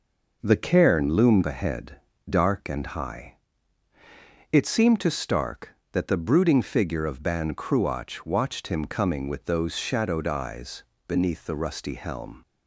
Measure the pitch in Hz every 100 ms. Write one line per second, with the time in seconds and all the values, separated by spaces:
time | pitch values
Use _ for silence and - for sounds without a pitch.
0 | _ _ _ _ 101 107 - 180 160 82
1 | 71 85 123 104 80 67 87 58 60 -
2 | _ _ - 87 90 101 - 71 71 80
3 | 65 58 60 _ _ _ _ _ _ _
4 | - - - _ _ 151 - - 226 226
5 | 170 - - 90 62 57 - _ _ 92
6 | - 92 82 156 175 139 - 127 90 80
7 | 78 67 82 85 80 76 - 131 82 64
8 | 60 - - 95 131 - - 82 73 -
9 | 98 71 67 71 - 85 85 - - 120
10 | 110 82 80 71 62 57 65 - _ _
11 | - 90 92 80 - 76 76 - - 67
12 | - 64 55 55 _ _